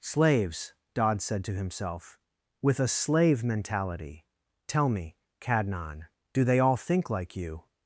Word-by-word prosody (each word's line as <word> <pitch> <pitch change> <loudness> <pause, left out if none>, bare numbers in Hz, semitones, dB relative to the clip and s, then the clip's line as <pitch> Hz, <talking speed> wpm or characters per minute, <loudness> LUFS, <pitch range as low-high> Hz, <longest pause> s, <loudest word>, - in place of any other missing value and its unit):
"Slaves," 135 - +2 0.2
Dodd 110 -2 +2
said 100 0 -3
to 105 - -4
himself. 95 -2 -7 0.4
"With 140 -1 +2
a 130 - +3
slave 155 -1 +4
mentality: 95 -9 -4 0.4
"Tell 150 -1 +2
me, 90 -10 -4 0.2
Cadnan, 90 -9 -3 0.3
do 130 - +4
they 125 0 +4
all 130 0 +5
think 175 +8 -1
like 90 0 -5
you?" 80 -3 -8
105 Hz, 140 wpm, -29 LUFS, 90-130 Hz, 0.4 s, all